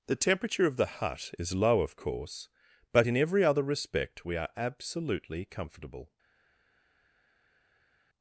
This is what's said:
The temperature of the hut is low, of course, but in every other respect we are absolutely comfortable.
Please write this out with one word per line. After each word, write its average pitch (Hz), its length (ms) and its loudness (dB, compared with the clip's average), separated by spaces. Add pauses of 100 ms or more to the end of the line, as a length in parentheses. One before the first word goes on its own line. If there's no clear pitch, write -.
The 151 80 0
temperature 190 500 0
of 135 120 0
the 110 100 4
hut - 500 -6
is 85 160 -6
low, 104 280 4
of 73 140 -2
course, - 540 -8 (420)
but 117 160 6
in 120 120 2
every 170 280 4
other 143 180 6
respect - 640 -2
we 85 120 -2
are 80 200 -2
absolutely 117 880 -4
comfortable. 67 680 -10 (2000)